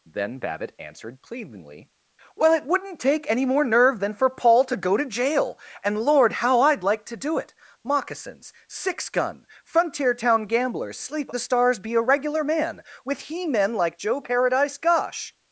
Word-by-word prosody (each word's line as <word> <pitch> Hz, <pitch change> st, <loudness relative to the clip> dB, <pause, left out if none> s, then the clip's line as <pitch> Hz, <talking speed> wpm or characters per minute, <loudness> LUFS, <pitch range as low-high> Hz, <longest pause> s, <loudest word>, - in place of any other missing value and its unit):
then 100 Hz, +10 st, -6 dB
Babbitt -, -, -7 dB
answered 120 Hz, +4 st, -14 dB
pleadingly, 105 Hz, -, -14 dB, 0.4 s
"Well, 320 Hz, +1 st, +5 dB
it 320 Hz, -, 0 dB
wouldn't 375 Hz, +2 st, -2 dB
take 290 Hz, +3 st, 0 dB
any 245 Hz, +4 st, +1 dB
more 270 Hz, +3 st, +2 dB
nerve 245 Hz, 0 st, +4 dB
than 200 Hz, +2 st, -3 dB
for 260 Hz, +4 st, +2 dB
Paul 240 Hz, -1 st, +5 dB
to 255 Hz, -, -3 dB
go 185 Hz, -1 st, 0 dB
to 290 Hz, -, -1 dB
jail 270 Hz, -, -1 dB, 0.2 s
and 205 Hz, +1 st, -1 dB
Lord, 265 Hz, -1 st, +4 dB
how 245 Hz, 0 st, +3 dB
I'd 290 Hz, -5 st, +4 dB
like 210 Hz, +2 st, 0 dB
to 235 Hz, -, -10 dB
do 305 Hz, +6 st, -3 dB
it! -, -, -6 dB, 0.3 s
Moccasins 285 Hz, +3 st, -5 dB, 0.2 s
six 375 Hz, -1 st, -5 dB
gun -, -, -4 dB, 0.2 s
frontier 290 Hz, -7 st, +1 dB
town 230 Hz, -2 st, +2 dB
gamblers 235 Hz, +3 st, -2 dB
sleep 295 Hz, +1 st, -6 dB
the 245 Hz, -1 st, -4 dB
stars 245 Hz, -1 st, +2 dB
be 220 Hz, +4 st, -7 dB
a 230 Hz, -, +3 dB
regular 295 Hz, +4 st, +1 dB
man, 310 Hz, +1 st, -2 dB, 0.2 s
with 280 Hz, +1 st, -5 dB
he 340 Hz, +4 st, -7 dB
men 215 Hz, -6 st, +1 dB
like 170 Hz, -6 st, -1 dB
Joe 215 Hz, +10 st, -2 dB
Paradise 255 Hz, +3 st, +1 dB
gosh!" 335 Hz, +3 st, -1 dB
250 Hz, 180 wpm, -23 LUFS, 220-290 Hz, 0.4 s, Well